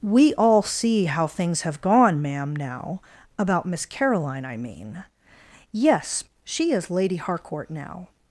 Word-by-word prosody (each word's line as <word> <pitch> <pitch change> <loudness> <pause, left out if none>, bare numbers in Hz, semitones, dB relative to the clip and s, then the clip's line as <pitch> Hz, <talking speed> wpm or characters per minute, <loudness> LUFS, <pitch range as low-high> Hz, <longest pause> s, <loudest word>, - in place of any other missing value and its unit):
"We 250 +9 +6
all 220 -1 +5
see 220 -1 +1
how 160 0 0
things 170 0 -2
have 160 -3 -5
gone, 200 -5 +5
ma'am, 140 0 -5
now; 150 +6 -8 0.4
about 190 -4 0
Miss 175 -3 -4
Caroline, 160 - -2
I 125 -3 -9
mean." 110 - -12 0.7
"Yes, 280 +9 +1 0.2
she 330 0 -1
is 190 - -1
Lady 185 +1 -1
Harcourt 165 -3 -7
now." 160 +4 -12
175 Hz, 145 wpm, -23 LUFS, 150-210 Hz, 0.7 s, We